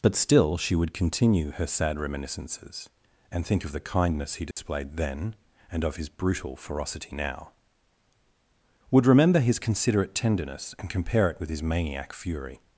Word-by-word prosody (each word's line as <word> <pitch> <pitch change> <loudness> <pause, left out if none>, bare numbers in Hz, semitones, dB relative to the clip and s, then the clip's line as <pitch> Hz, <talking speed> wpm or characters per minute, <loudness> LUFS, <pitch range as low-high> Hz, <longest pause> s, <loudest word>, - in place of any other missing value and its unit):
But - - +4
still 75 +3 +6
she 90 - 0
would 85 -1 0
continue 90 -2 +2
her - - -4
sad 75 -1 -1
reminiscences, 70 -2 -7 0.4
and 85 -2 -4
think - - 0
of - - -8
the - - -6
kindness 80 -6 -1
he - - -7
displayed 70 +1 -7
then, 80 +7 -4 0.4
and 80 -2 -3
of 80 -3 -2
his 80 -3 -7
brutal 80 -4 -3
ferocity 75 +1 -7
now - - -6 1.4
would 130 -1 +7
remember 150 +7 +8
his 120 -4 +3
considerate 105 -3 +1
tenderness 100 - -1
and - - -9
compare 90 +2 +2
it 80 - -9
with 80 -3 -7
his 80 -1 -5
maniac 80 -4 -3
fury. 75 -6 -8
80 Hz, 160 wpm, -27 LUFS, 75-95 Hz, 1.4 s, remember